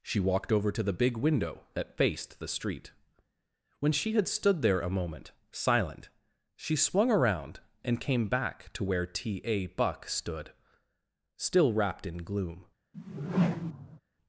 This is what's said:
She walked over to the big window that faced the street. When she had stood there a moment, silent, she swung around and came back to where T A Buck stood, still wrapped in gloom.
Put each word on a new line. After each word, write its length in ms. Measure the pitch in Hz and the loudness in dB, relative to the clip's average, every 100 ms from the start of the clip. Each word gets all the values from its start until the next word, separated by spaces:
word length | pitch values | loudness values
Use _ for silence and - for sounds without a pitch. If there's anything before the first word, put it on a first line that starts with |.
She 180 | - 107 | -2 0
walked 320 | 92 95 - | 2 2 2
over 200 | 107 104 | 2 2
to 120 | 101 | 0
the 100 | 101 | -2
big 240 | 87 123 117 | 2 0 2
window 480 | 143 147 82 - - | 2 2 0 -6 -8
that 240 | - - - | -6 -6 0
faced 420 | 127 76 - - | 0 0 -12 -10
the 80 | 80 | -8
street. 440 | - 107 76 - _ _ _ _ _ _ _ _ _ | -4 -4 -6 -10 _ _ _ _ _ _ _ _ _
When 120 | 147 | 0
she 220 | 151 220 | 0 0
had 140 | 220 185 | 0 0
stood 340 | - 202 175 | 0 2 4
there 180 | 113 92 | 2 2
a 100 | 87 | 0
moment, 420 | 95 90 76 - _ _ | 0 -2 -6 -14 _ _
silent, 580 | - - 120 85 - - _ _ _ _ _ | -4 2 2 0 -6 -18 _ _ _ _ _
she 200 | - 156 | -2 0
swung 340 | - 185 247 | 2 2 4
around 500 | 208 120 87 71 - _ _ | 4 4 2 -4 -14 _ _
and 160 | - 117 | -2 -2
came 280 | - 127 107 | 2 0 2
back 440 | 123 110 - - | 0 -2 -8 -16
to 100 | - | -4
where 220 | 95 90 90 | 0 0 -2
T 340 | - 113 95 | -4 -4 -4
A 240 | 117 104 90 | -2 -2 -2
Buck 400 | - 110 78 - | 0 0 -2 -8
stood, 440 | - - 80 78 _ _ _ _ _ _ _ _ - | -6 -6 -8 -10 _ _ _ _ _ _ _ _ -8
still 360 | - 185 143 | 0 4 4
wrapped 340 | 107 101 - 90 | 4 0 -2 -6
in 120 | 85 | -6
gloom. 480 | 85 101 90 87 - _ _ - - - 147 185 - - - - - - _ _ | -4 -2 -2 -6 -16 _ _ -16 -12 -8 -2 2 2 0 -6 -10 -16 -20 _ _